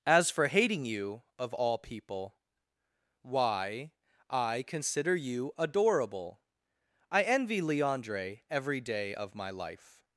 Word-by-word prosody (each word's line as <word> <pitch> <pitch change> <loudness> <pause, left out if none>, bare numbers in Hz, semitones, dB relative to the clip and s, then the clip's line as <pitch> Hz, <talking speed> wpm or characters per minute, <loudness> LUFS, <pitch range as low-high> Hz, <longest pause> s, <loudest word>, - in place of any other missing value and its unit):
"As 170 +2 +8
for 145 - +4
hating 200 - +4
you, 105 0 -5
of 125 -1 -5
all 120 -2 +1
people! 100 -5 -10 0.8
Why... 125 0 -1 0.4
I 120 -2 0
consider 155 +4 0
you 130 -4 -4
adorable. 200 +7 +1 0.7
I - - +6
envy 235 -6 +2
Leandre 125 - -1
every 140 -2 -1
day 105 -4 -3
of 105 -1 -8
my 100 -2 -7
life. 95 -1 -11
125 Hz, 120 wpm, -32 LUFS, 105-155 Hz, 0.8 s, As